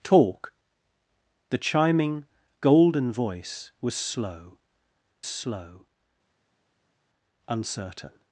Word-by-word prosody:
"Talk?" 465 +1 +4 1.0
The - - -1
chiming, 155 -2 +1 0.3
golden 145 -3 +6
voice 110 -7 -7
was 120 -1 -3
slow 90 -8 -6 0.7
slow, 90 -6 -8 1.6
uncertain. 110 -5 -7
120 Hz, 65 wpm, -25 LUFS, 95-150 Hz, 1.6 s, golden